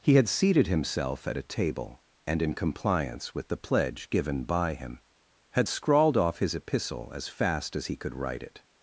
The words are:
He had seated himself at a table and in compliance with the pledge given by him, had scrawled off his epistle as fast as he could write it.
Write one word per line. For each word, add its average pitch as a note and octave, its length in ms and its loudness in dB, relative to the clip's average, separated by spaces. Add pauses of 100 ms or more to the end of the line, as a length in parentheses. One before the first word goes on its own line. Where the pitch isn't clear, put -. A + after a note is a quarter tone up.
He C#3 140 6
had C3 120 8
seated E3+ 380 4
himself D2 600 0
at A#1 100 -4
a C2+ 60 -4
table B1+ 580 -4 (240)
and D#2+ 160 0
in D#2 140 0
compliance E2 800 -2
with C#2 140 -6
the - 80 -2
pledge C#2+ 520 -2
given C#2+ 340 0
by E2+ 300 0
him, B1+ 260 -10 (520)
had - 180 0
scrawled D3+ 480 2
off F2 240 2
his F2 160 0
epistle C2 580 -6
as C#2 140 -10
fast E2+ 480 -4
as C#2 120 -4
he E2+ 100 -4
could C2 180 -8
write B1+ 280 -6
it. - 200 -18 (200)